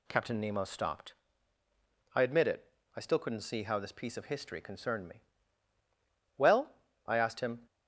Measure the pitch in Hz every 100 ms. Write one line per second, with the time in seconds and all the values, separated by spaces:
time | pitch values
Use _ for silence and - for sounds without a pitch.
0 | _ 123 107 113 107 101 95 - 85 78
1 | - _ _ _ _ _ _ _ _ _
2 | _ 127 127 156 127 78 _ _ _ -
3 | - 160 - 113 101 117 104 104 98 -
4 | 120 110 - 143 - 82 - 98 131 110
5 | 87 - _ _ _ _ _ _ _ _
6 | _ _ _ - 143 220 302 _ _ _
7 | - 113 113 - 123 117 - _